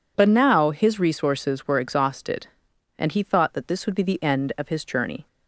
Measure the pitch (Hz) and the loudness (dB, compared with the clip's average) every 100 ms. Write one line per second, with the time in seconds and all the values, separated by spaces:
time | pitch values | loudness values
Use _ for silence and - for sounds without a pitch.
0 | _ - 202 220 277 180 151 147 214 214 | _ 2 4 6 6 4 2 2 0 2
1 | 170 151 147 139 - 135 - 139 123 147 | -2 0 -2 -2 -4 -4 -2 -2 0 0
2 | 135 135 - - - _ _ _ _ - | -2 -2 -8 -8 -10 _ _ _ _ -6
3 | 160 208 196 185 156 143 - 185 - 190 | -4 -2 0 0 0 -2 -6 -6 -4 -4
4 | 185 190 151 135 139 - 147 160 - 127 | -2 -2 0 0 -2 -6 -6 -8 -4 -4
5 | 104 73 - _ | -4 -8 -16 _